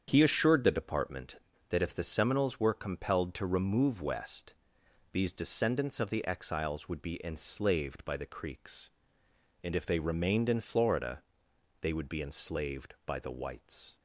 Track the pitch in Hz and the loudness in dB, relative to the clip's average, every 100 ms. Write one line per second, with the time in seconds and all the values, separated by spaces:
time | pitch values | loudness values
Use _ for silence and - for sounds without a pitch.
0 | - 143 151 - 156 156 117 78 - 73 | 4 6 6 6 4 6 4 2 -2 -2
1 | - 65 64 - _ _ _ 87 87 - | -2 -6 -10 -16 _ _ _ 0 0 -2
2 | 85 - 110 135 135 - 110 - 104 90 | -2 2 2 2 0 2 0 2 -6 -6
3 | - 95 90 - 95 90 95 107 139 104 | 2 2 2 -2 2 2 2 2 2 0
4 | 71 58 - - - _ _ _ _ _ | -2 -4 -6 -14 -16 _ _ _ _ _
5 | _ 92 95 - 85 - 113 127 143 - | _ -2 -2 -2 -4 0 0 0 -2 -2
6 | 107 110 - 92 - 80 78 76 - 82 | -2 -2 -2 -4 -2 -2 -2 -4 -6 -6
7 | 85 85 87 78 - - 101 85 69 - | -4 -6 -6 -6 -6 0 2 2 0 -6
8 | - 71 71 - 80 67 - - - _ | -6 -6 -6 -8 -8 -8 -12 -12 -12 _
9 | _ _ _ _ _ _ 87 85 - 85 | _ _ _ _ _ _ -4 -2 0 0
10 | 80 85 87 107 117 117 - 117 117 80 | 0 0 2 4 2 0 0 2 4 2
11 | 60 67 _ _ _ _ _ _ 82 80 | -2 -8 _ _ _ _ _ _ -2 -2
12 | 73 78 71 - - 78 73 67 - - | -4 -4 -4 -6 -4 -2 -2 -6 -10 -12
13 | - 67 65 64 67 62 _ - - - | -6 -6 -6 -6 -8 -8 _ -12 -12 -14